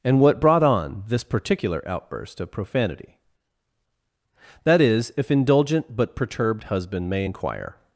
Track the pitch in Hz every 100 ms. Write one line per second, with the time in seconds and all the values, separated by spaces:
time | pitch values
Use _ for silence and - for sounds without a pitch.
0 | 127 135 143 123 156 165 151 107 73 98
1 | 104 120 - 113 - 196 101 82 - 90
2 | - 60 - - 87 - 98 131 107 76
3 | - _ _ _ _ _ _ _ _ _
4 | _ _ _ _ - - - 170 131 110
5 | 117 - 135 143 131 139 139 160 - 117
6 | 117 - 123 - 113 110 - 98 92 95
7 | 87 98 95 92 73 52 50 - _